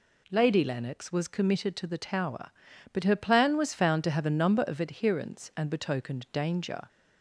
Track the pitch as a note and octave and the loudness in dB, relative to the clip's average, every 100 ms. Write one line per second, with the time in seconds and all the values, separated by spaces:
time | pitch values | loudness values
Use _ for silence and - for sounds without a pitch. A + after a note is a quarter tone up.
0 | _ _ _ G3 B3 G3 C#3 B2 A#2+ C#3+ | _ _ _ 2 4 4 2 -2 -6 -8
1 | - F3 E3+ - G3 G3 G3+ F3 F3 E3+ | -4 -4 -2 0 0 2 -2 -6 -8 -8
2 | - F#3+ F3 A#2+ - _ - - - G3 | -4 -4 -4 -6 -14 _ -20 -20 -8 0
3 | F#3 G3+ - A#3 C4+ D4+ D4 - E3+ D#3+ | 2 2 4 4 6 2 -2 2 2 2
4 | D#3+ D3+ D3+ D3+ E3+ G#3+ - D3 E3 - | 0 0 0 2 4 2 0 -4 -6 -2
5 | A3+ E3 - - - - D3+ D#3+ - C3+ | 0 0 -4 -12 -12 -6 -4 -4 -4 -4
6 | - C3 - D3 D3+ F3 E3 - - _ | -4 -8 -6 -4 -2 -2 -4 -10 -12 _
7 | _ _ | _ _